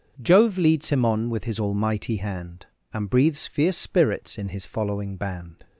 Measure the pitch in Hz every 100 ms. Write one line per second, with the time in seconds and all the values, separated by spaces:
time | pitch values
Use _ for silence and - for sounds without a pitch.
0 | _ - 123 185 226 185 160 160 - 135
1 | 117 110 117 113 113 107 104 101 107 110
2 | - 107 104 92 87 87 - _ _ 110
3 | 101 127 151 143 - - 165 180 - 185
4 | 131 101 - - 98 92 - - 104 101
5 | 98 95 98 90 85 80 -